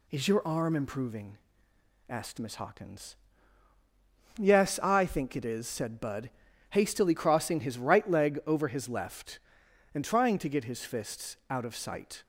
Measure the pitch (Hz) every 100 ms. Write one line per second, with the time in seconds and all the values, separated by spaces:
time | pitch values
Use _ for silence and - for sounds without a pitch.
0 | _ 143 165 202 165 160 165 156 135 127
1 | 123 110 101 101 _ _ _ _ _ _
2 | - 120 - - 110 - 90 - 95 98
3 | - - _ _ _ _ _ _ _ _
4 | _ _ _ - 196 202 190 - 175 196
5 | 180 160 127 143 117 113 117 - 123 113
6 | 113 104 127 _ _ _ _ 202 208 -
7 | 185 160 170 156 - 165 131 120 127 202
8 | 208 165 147 147 - 156 147 139 127 113
9 | 90 - - - _ _ _ _ _ 147
10 | 139 220 254 190 156 143 113 120 - 120
11 | - - - - _ 127 117 - - 90
12 | 95 -